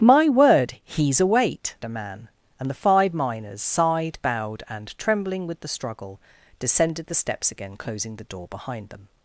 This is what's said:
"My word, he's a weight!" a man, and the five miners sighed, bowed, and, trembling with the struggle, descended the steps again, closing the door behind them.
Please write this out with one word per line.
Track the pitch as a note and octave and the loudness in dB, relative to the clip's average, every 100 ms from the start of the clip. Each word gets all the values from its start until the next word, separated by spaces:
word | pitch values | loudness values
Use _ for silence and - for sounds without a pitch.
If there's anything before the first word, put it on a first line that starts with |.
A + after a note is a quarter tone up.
"My | A3+ C#4 D#4+ | 10 8 6
word, | B3 C#4+ A3+ B2 - | 6 6 6 4 -6
he's | _ - D3 C3+ | _ 0 0 2
a | F#3+ | 2
weight!" | A3+ G#3+ C#3+ - - | 2 0 -4 -12 -10
a | A2+ | -10
man, | A2+ G2+ G2 A2+ _ _ _ | -8 -10 -12 -16 _ _ _
and | C3 | -8
the | C3 | -2
five | G#3 F#3+ F#3+ | 4 4 4
miners | E3 C3 A2+ G#2 G#2 | 0 -4 -4 -10 -10
sighed, | - - E3 E3 D#3+ - | -4 0 2 2 -4 -4
bowed, | C3 A#2 A2 A2 - | -4 -2 -4 -8 -10
and, | A2 G#2 - | -12 -12 -6
trembling | - G#3 F#3+ F#3 E3+ | -2 0 -2 -4 -6
with | E3 | -8
the | - | -10
struggle, | - A#2+ A2 G2 G2 _ _ _ _ | -8 -8 -8 -14 -16 _ _ _ _
descended | B2 - E3 E3 D#3 | -4 0 0 0 -6
the | E3+ | -6
steps | - A2 - | -6 -4 -6
again, | G#2+ G2 G2 | -6 -12 -10
closing | - G#2+ A2+ A2 | -8 -8 -8 -10
the | |
door | G#2 F#2 F2 | -12 -12 -10
behind | F#2+ - A#2+ G2+ | -10 -10 -10 -12
them. | G2+ G2 _ | -18 -20 _